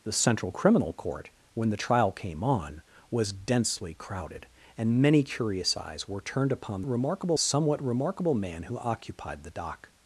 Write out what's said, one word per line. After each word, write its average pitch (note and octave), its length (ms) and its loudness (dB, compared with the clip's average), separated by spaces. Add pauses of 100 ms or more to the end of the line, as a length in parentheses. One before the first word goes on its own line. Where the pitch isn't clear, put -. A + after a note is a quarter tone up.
The A2 80 -4
Central G#2+ 400 2
Criminal D3+ 420 4
Court, - 360 -8 (240)
when A2+ 160 0
the G#2+ 80 0
trial A#2 340 4
came F2 320 -8
on, D#2+ 380 -2 (300)
was A2 220 0
densely G2 600 0
crowded, - 540 -10 (280)
and A#2 240 2
many D3 220 8
curious G#2+ 560 -2
eyes D#2+ 320 -10
were G2 120 -6
turned C3+ 300 0
upon G#2 360 -4
remarkable D3 520 0
somewhat D3 460 2
remarkable C#3+ 520 0
man F2 280 -4
who G#2+ 160 -8
occupied D2+ 640 -6
the E2 80 -14
dock. - 400 -10 (140)